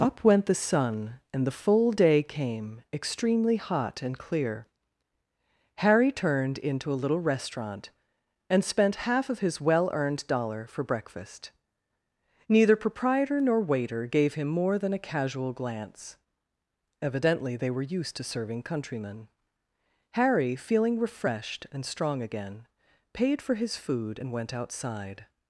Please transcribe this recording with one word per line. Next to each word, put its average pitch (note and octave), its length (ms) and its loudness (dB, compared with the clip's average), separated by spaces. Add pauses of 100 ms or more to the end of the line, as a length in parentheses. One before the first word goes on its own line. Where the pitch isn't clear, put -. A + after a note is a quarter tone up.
Up A#3+ 220 -2
went G3+ 240 8
the F#3+ 80 4
sun, A#2 640 0 (120)
and C3+ 140 0
the C3 120 -2
full A3+ 340 4
day D#3+ 320 6
came, A2+ 580 -6 (100)
extremely A3+ 640 0
hot D3 460 -4
and C3 160 -4
clear. A#2 520 -4 (1080)
Harry A3+ 340 6
turned C3+ 480 0
into C#3 320 -2
a C3+ 80 0
little D3+ 180 0
restaurant, B2 720 -4 (580)
and F#3+ 160 4
spent G3+ 460 2
half B3+ 180 2
of B3 120 -4
his E3+ 200 0
well E3 320 4
earned C#3+ 360 -2
dollar A2+ 400 -2
for - 160 -6
breakfast. - 680 -8 (1000)
Neither A3 280 8
proprietor C4+ 640 0
nor A#3+ 200 2
waiter B2 460 0
gave D3 300 2
him D3+ 100 -2
more F3+ 320 0
than G3 160 0
a G3 100 -6
casual C3+ 480 -2
glance. A#2 640 -8 (840)
Evidently C3+ 540 0
they B2+ 160 -2
were C3+ 180 -4
used F3 280 -6
to C3 60 -6
serving A#2 380 -6
countrymen. A2 680 -8 (840)
Harry, G#3+ 420 2
feeling A3+ 460 0
refreshed C3 720 -4
and C3+ 120 -8
strong D3 380 -4
again, G#2 460 -8 (460)
paid C4+ 280 0
for B3 140 0
his A3 200 -4
food A2+ 440 -4
and C3 120 -8
went A#2 220 -6
outside. A2 720 -8 (260)